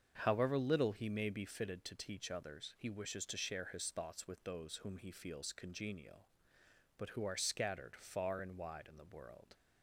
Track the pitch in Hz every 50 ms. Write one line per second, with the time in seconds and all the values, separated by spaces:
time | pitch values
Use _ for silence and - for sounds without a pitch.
0 | _ _ _ - - 113 107 107 127 131 139 139 127 127 156 151 135 110 104 -
1 | 117 110 104 107 107 107 98 107 98 - - - 113 95 90 90 - - 101 -
2 | - - 104 92 - - 90 87 87 78 73 78 - - - _ - 120 101 104
3 | 101 - - 101 92 - - 98 - - 104 92 90 - - 87 - - - 87
4 | 82 80 - - - - 90 - _ 98 92 85 80 80 - - - 104 95 90
5 | - 95 87 - - 92 80 71 - - - - - 90 87 - 107 107 101 85
6 | 67 52 50 - - _ _ _ _ _ - - - - - - _ _ _ -
7 | 104 - - 120 107 98 92 - - - - - 113 101 95 90 67 - - -
8 | - - - 101 92 92 95 95 95 92 92 90 85 80 80 76 73 - 78 76
9 | 76 87 78 76 67 57 60 - - - - _ _ _ _ _